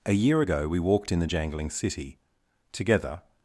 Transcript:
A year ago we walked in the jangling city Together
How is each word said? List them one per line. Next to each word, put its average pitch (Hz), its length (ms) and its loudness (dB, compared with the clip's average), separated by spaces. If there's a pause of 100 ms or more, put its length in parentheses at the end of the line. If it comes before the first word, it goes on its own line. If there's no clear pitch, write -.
A 101 80 2
year 135 280 4
ago 76 300 0
we 87 100 0
walked 98 320 2
in 90 80 2
the 85 80 2
jangling 78 460 -2
city - 480 -6 (560)
Together 92 480 0 (220)